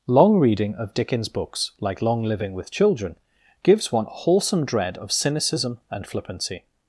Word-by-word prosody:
Long 180 +11 +7
reading 105 -5 +2
of 115 -2 -8
Dickens' 120 -3 -2
books, - - -4
like 100 -3 -5
long 115 0 0
living 105 -3 -3
with 95 -1 -10
children, 115 - +1 0.5
gives 205 +4 +5
one 115 -2 +1
a - - -12
wholesome 180 -2 +2
dread 105 -8 -2
of 105 -2 -12
cynicism 145 -4 0
and - - -8
flippancy. - - -7
115 Hz, 165 wpm, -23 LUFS, 105-155 Hz, 0.5 s, Long